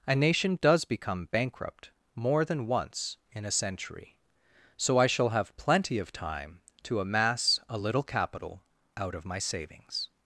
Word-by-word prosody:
A 135 - +4
nation 170 +6 +4
does 155 +2 +6
become 90 -7 -5
bankrupt 120 +3 -3 0.2
more 130 +7 +2
than 155 -8 -3
once 125 0 -2
in 105 -1 -10
a 100 - -6
century, 100 -2 -3 0.6
so 130 - +3
I 125 0 +8
shall 125 -1 +3
have 115 - -2
plenty 150 -4 +2
of 90 -4 -6
time 80 0 -8 0.2
to 115 -4 -2
amass 110 +4 +4
a 115 - -5
little 110 +7 0
capital - - -5 0.4
out - - -5
of - - -11
my - - -6
savings. - - -5
120 Hz, 160 wpm, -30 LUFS, 100-140 Hz, 0.6 s, I